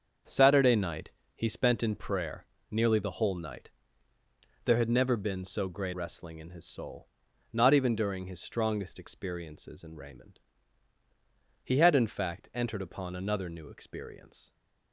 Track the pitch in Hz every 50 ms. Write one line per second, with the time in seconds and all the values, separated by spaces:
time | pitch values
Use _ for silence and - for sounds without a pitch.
0 | _ _ _ _ _ - - - 135 139 139 139 135 127 120 110 95 87 78 80
1 | - - _ _ _ _ _ _ 113 113 - - - 123 120 - 120 110 104 -
2 | - - 101 92 85 78 78 - - _ _ _ _ _ 104 110 113 117 110 107
3 | 92 98 - - 113 101 92 87 82 73 62 - _ - _ _ _ _ _ _
4 | _ _ _ _ _ _ _ _ _ _ _ _ _ 127 117 120 117 110 117 123
5 | 131 127 123 107 95 104 95 92 92 - - 107 98 95 82 101 98 92 87 90
6 | 87 82 - - - 82 80 80 80 82 87 87 - - - - 82 71 65 67
7 | - _ _ _ _ _ _ _ _ _ - 117 117 135 147 143 127 123 117 104
8 | 107 101 95 92 92 92 92 87 - - - 120 110 110 107 104 95 - - -
9 | 87 - - _ - 92 87 87 85 80 78 - - - 76 78 - 78 80 76
10 | 69 71 67 60 - - - _ _ _ _ _ _ _ _ _ _ _ _ _
11 | _ _ _ _ _ _ _ _ _ _ _ _ _ - 127 135 165 175 160 131
12 | 120 104 - - 95 87 82 - - - - 120 120 117 - 98 95 - - -
13 | 92 87 90 90 92 101 104 95 95 87 82 82 78 71 - - - - - 78
14 | 69 60 52 50 - - - - - - _ _ _ _ _ _ _ _